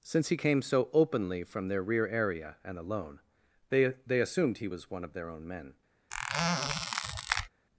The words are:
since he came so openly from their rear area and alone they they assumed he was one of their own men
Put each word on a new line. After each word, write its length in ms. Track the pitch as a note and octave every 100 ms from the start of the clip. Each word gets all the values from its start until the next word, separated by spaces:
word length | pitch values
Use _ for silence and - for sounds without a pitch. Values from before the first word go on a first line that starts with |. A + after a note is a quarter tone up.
since 260 | - E3 D3+
he 80 |
came 280 | - D3+ C#3
so 260 | B2+ C3+ A#2+
openly 500 | D#3 D#3 B2 F#2 F2+
from 240 | F2 G#2+ F#2+
their 160 | G2
rear 240 | F#2 A2+ G#2
area 500 | A2+ G#2 E2 D#2 E2
and 160 | F#2+ F2+
alone 400 | E2 G#2+ D#2 C#2+ _ _ _ _ _
they 260 | C3+ C3 C3 -
they 140 | B2+
assumed 380 | A2 - D3+ G2+
he 100 | G#2
was 240 | F2 -
one 160 | F#2 F2
of 80 |
their 160 | F2 E2
own 180 | D#2+ E2
men 280 | F2+ C2+ C2+ _ _ _ - - - E3+ D#3+ C#3 D#3 D#3+ - - - - - - _ _